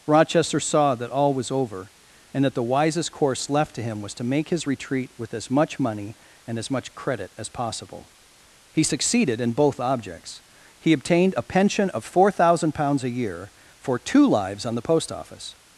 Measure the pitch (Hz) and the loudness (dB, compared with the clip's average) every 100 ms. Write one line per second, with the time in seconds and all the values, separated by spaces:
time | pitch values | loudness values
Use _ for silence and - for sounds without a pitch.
0 | - 151 160 175 151 160 - 156 143 120 | 4 4 4 2 0 -2 0 2 2 0
1 | 120 127 143 135 117 135 123 98 101 _ | -4 0 0 0 -2 -2 -2 -6 -14 _
2 | _ - _ 135 135 135 117 131 156 131 | _ -20 _ 0 0 0 0 2 2 0
3 | 117 - 143 123 - 143 151 - 117 107 | -6 -2 -2 0 -2 0 0 -4 -8 -8
4 | 101 - 120 143 156 170 143 131 - 131 | -10 -6 -2 -2 -2 -4 -2 -6 -4 -4
5 | 127 - 117 113 - 135 160 - 127 107 | -6 -10 -10 -10 -2 0 0 0 -4 -4
6 | 101 110 - - - 113 107 131 - - | -10 -14 -20 -18 -8 -8 -4 -6 -6 -8
7 | - 117 92 - 107 - 117 - 101 90 | -6 -6 -8 -12 -12 -6 -6 -8 -12 -18
8 | - _ _ _ _ _ _ - 156 160 | -20 _ _ _ _ _ _ 0 0 0
9 | - 240 202 113 120 117 147 123 123 135 | 0 2 2 0 -2 4 2 2 -2 -2
10 | 98 82 - - _ - - _ 165 151 | -4 -14 -16 -20 _ -20 -20 _ 2 2
11 | - 170 190 175 - 185 196 - 196 113 | 4 4 4 0 0 2 4 2 -2 -4
12 | - 175 196 185 170 170 165 - 143 143 | -2 4 4 6 4 4 2 0 0 0
13 | 127 120 113 85 95 _ - _ - 123 | 0 -4 -4 -6 -14 _ -20 _ -4 -4
14 | - 269 277 120 95 104 123 117 - 165 | 2 4 6 4 0 -6 -6 -4 0 0
15 | - 90 - 95 - - _ | 0 -10 -12 -16 -18 -20 _